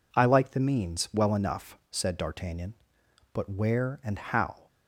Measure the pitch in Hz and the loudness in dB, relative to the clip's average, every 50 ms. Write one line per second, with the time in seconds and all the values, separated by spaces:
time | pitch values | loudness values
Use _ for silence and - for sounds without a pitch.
0 | _ _ - 123 123 123 131 131 135 - - 131 135 139 139 123 98 85 82 82 | _ _ 2 4 6 6 6 4 4 2 0 0 0 2 2 0 -2 -2 -4 -6
1 | - - - 107 107 104 104 101 98 76 - - - - - _ _ _ - - | -6 -2 2 2 2 4 2 2 0 0 -2 -4 -8 -14 -20 _ _ _ -8 -4
2 | - 95 87 - 85 78 78 - 95 90 82 85 87 98 113 _ _ _ _ _ | -4 -2 -2 -2 -6 -6 -6 -6 -8 -8 -6 -6 -8 -8 -10 _ _ _ _ _
3 | _ _ _ _ _ _ _ 117 - - 98 92 107 110 113 120 127 127 135 - | _ _ _ _ _ _ _ -6 -6 -6 -4 -2 0 2 2 2 0 -2 -6 -8
4 | - 110 98 - - - - 117 92 - - - - _ _ _ _ | -6 -6 -6 -6 -6 0 0 0 0 0 -4 -16 -20 _ _ _ _